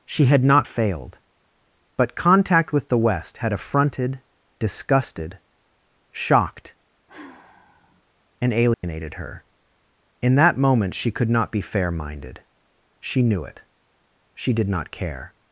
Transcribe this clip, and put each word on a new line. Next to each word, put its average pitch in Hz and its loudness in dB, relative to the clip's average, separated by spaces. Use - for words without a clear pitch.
She - 2
had 127 4
not 139 4
failed. 87 -4
But 123 0
contact 185 2
with 147 -2
the 120 2
West 110 -2
had 110 -2
affronted, 135 -2
disgusted, 107 -2
shocked, - -2
and 123 2
alienated 87 0
her. - -12
In 123 4
that 156 4
moment 123 2
she - -2
could 113 -2
not 117 0
be 104 -2
fair 92 -2
minded; 73 -8
she - -2
knew 107 0
it; - -18
she - -4
did 107 0
not 90 -2
care. 76 -8